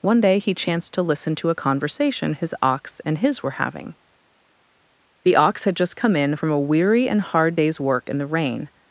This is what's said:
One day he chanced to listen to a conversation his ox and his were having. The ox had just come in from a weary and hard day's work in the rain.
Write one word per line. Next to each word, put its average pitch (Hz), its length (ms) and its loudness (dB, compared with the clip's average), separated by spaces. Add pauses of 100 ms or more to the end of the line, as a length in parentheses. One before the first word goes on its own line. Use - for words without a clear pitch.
One 226 180 4
day 196 200 4
he 196 160 -2
chanced 170 400 -4
to 180 80 0
listen 160 320 -2
to 165 160 0
a 165 40 0
conversation 151 760 -2
his 160 280 -6
ox - 440 0
and 156 140 -2
his 262 240 -2
were 139 180 -6
having. - 320 -6 (1300)
The 180 120 4
ox 151 300 2
had 185 100 2
just 180 200 -2
come 214 200 2
in 147 200 2
from 156 180 -2
a 147 80 2
weary 180 500 2
and 208 100 0
hard 165 380 0
day's 156 260 0
work 135 280 0
in 143 100 -2
the 143 80 -4
rain. 147 420 -2 (220)